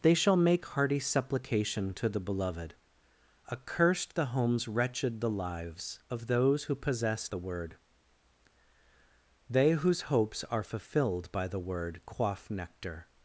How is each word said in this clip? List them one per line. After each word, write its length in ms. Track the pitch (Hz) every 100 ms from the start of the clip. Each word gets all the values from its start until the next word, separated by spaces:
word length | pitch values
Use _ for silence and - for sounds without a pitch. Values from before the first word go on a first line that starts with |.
They 120 | 160
shall 220 | 165 -
make 300 | 185 170 175
hearty 340 | - 143 139 143
supplication 920 | - 143 131 131 - 107 104 - 95
to 140 | 95 110
the 100 | 101
Beloved. 560 | 92 95 92 85 80 - _ _ _ _ _ _ -
Accursed 640 | 123 - - 170 180 -
the 120 | - 135
homes, 400 | 127 120 120 -
wretched 540 | 110 123 123 127 110
the 80 | 113
lives 720 | 104 90 87 85 82 - - _
of 180 | 117 117
those 360 | 120 131 147
who 120 | -
possess 580 | 131 147 120 113 110 -
the 80 | 95
Word. 380 | 92 87 82 - _ _ _ _ _ _ _ _ _ _ _ _ _ _ _ _ -
They 240 | 123 147
whose 300 | 165 170 175
hopes 400 | - 135 110 -
are 180 | - 113
fulfilled 680 | 104 110 - 151 123 90 87
by 160 | 98 92
the 120 | 95
Word 420 | 90 90 85 85
quaff 440 | - - 107 98 -
nectar. 580 | 101 85 _ 92 80 - _